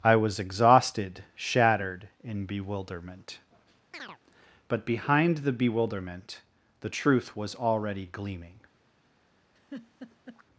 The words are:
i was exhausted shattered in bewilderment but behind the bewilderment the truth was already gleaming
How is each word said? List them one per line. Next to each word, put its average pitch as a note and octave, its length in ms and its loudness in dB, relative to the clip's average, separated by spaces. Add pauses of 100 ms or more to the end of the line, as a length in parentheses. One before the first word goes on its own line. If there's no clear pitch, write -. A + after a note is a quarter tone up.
i A2+ 120 8
was G#2+ 240 0
exhausted G2+ 840 4 (100)
shattered G2+ 720 0 (140)
in G#2 220 -6
bewilderment F#2+ 920 -8 (1300)
but A2+ 160 -2
behind D3 540 2
the C#3 160 -2
bewilderment A2 880 -2 (400)
the G#2+ 80 -6
truth - 440 2
was G#2 220 -8
already G#2+ 560 -2
gleaming G2 480 -10 (2000)